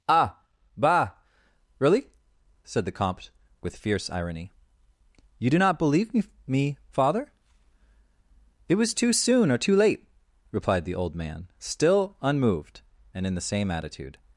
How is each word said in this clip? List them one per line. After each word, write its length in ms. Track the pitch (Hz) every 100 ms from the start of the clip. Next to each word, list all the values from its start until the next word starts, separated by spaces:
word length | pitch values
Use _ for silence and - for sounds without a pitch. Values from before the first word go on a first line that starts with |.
| -
"Ah! 280 | 165 127 - _ _ _
Bah! 340 | - 143 175 110 _ _ _ _ _ _ _
Really?" 300 | 139 220 - _ _ _ _ _
said 220 | - 123
the 60 | 92
comte, 380 | - 95 92 - _ _ _
with 160 | 90 -
fierce 320 | 107 98 -
irony. 420 | 90 87 82 90 _ _ _ _ _ _ _ _ _
"You 140 | 120
do 80 | 165
not 200 | 190 165
believe 360 | 156 151 226
me 100 | 233 - _ -
me, 300 | 135 143 143 _
father?" 440 | - 135 196 294 _ _ _ _ _ _ _ _ _ _ _ _ _ -
"It 60 | 190
was 180 | 226
too 180 | - 240
soon 400 | 226 - 254 185
or 80 | 123
too 180 | - 196
late!" 320 | 214 - _ _ _ _ _
replied 320 | 107 - 95
the 100 | 85
old 220 | 90 90 82
man, 320 | 80 80 90 _
still 580 | - - 151 202 190 -
unmoved, 600 | 135 143 123 85 73 - _ _ -
and 140 | 95 95
in 80 |
the 80 | 90
same 300 | - 104 101
attitude. 480 | 82 78 - 67 - _